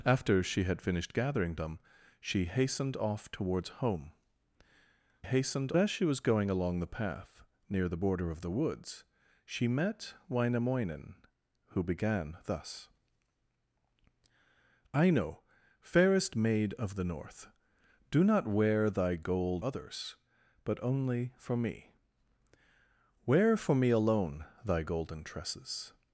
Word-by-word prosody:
After 125 -6 +5
she 95 +2 0
had 90 -1 -2
finished 90 -2 -2
gathering 115 - 0
them 80 0 -7 0.4
she 95 -3 -1
hastened 130 +7 0
off 105 -1 -3
towards 90 -3 -4
home, 90 - -2 1.1
hastened 130 +2 0
as 200 +4 +5
she 185 - 0
was 140 -5 +2
going 110 -6 +3
along 90 -1 0
the 85 - -3
path 85 -2 -7 0.3
near 95 -3 0
the 85 0 -6
border 90 -3 0
of 80 +2 -10
the 85 - -5
woods - - -3 0.4
she 120 - -1
met 210 - -1 0.2
Wainamoinen, 120 - -1 0.5
who - - -1
began 90 -3 -2
thus: - - -7 2.0
'Aino, 150 - +3 0.4
fairest 185 -4 +5
maid 110 -2 +2
of 105 -5 -6
the 90 - -2
north, 85 -5 -8 0.6
do 150 +5 +6
not 205 -1 +5
wear 110 0 +3
thy 90 -2 0
gold 90 +1 -2
others, - - -6 0.5
but - - -2
only 125 -1 -1
for 125 -1 -3
me; 115 -5 -4 1.3
wear 220 +7 +6
for 200 -7 +2
me 130 -2 +4
alone 110 -9 +2 0.2
thy 85 -5 +1
golden 80 -1 -5
tresses.' - - -7
110 Hz, 125 wpm, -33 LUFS, 90-130 Hz, 2.0 s, do